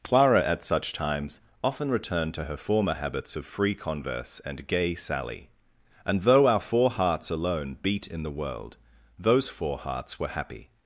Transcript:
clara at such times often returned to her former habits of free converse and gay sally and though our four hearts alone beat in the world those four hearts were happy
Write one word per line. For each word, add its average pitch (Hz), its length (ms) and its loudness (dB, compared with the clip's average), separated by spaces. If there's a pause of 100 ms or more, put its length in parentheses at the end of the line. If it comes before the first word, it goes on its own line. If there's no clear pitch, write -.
clara 123 400 6
at 82 200 0
such - 300 0
times 73 460 -4 (240)
often 139 280 0
returned 85 420 0
to 78 120 -6
her 73 120 -6
former 101 380 2
habits 67 400 -4
of 73 100 -6
free 101 300 0
converse 67 680 -6
and 69 240 -10
gay 87 280 0
sally 65 540 -6 (560)
and 98 180 0
though 131 240 8
our 110 120 4
four 123 300 2
hearts 90 400 0
alone 80 540 -2
beat 196 240 -2
in 80 160 -8
the 76 80 -4
world 65 460 -8 (420)
those 120 280 4
four 73 300 -4
hearts - 420 -6
were 71 100 -2
happy - 420 -8 (140)